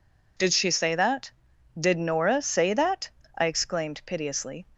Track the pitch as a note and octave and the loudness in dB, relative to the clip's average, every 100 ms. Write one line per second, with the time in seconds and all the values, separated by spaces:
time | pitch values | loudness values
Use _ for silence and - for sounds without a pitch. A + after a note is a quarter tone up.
0 | _ _ _ _ F#3 - F#3 - E3 E3 | _ _ _ _ 2 2 0 0 0 2
1 | G3+ C4+ - _ _ _ - - F3 E3+ | 2 0 -6 _ _ _ -16 0 2 2
2 | E3 D#3+ E3+ C#4 - - F3 G#3+ E4 F#4+ | 0 2 2 2 0 2 2 2 2 0
3 | - - - - E3 D#3+ - F3 D#3 D3+ | -6 -16 -20 -2 -2 0 -2 -4 -4 -8
4 | - F3 D3 C3+ C3 D#3 - | -8 -6 -4 -6 -8 -12 -16